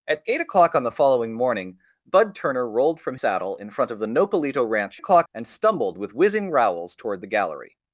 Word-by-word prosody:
At - - -1
eight 455 -6 +1
o'clock 180 - +4
on - - +3
the 115 - -3
following 130 -5 +2
morning 110 -6 -3 0.3
Bud 200 +2 +4
Turner 125 -8 -2
rolled 160 +8 +1
from 130 - -7
saddle 100 - -2
in 100 +1 -14
front 105 - -2
of 115 - -8
the 110 - -4
Nopalito 140 - +1
ranch 110 -4 -2
o'clock, 170 -3 +4
and 110 +1 -10
stumbled 220 0 0
with 100 +2 -9
whizzing 210 -2 +2
rowels 85 - +1
toward - - -7
the - - -11
gallery. - - -3
125 Hz, 205 wpm, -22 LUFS, 110-175 Hz, 0.3 s, o'clock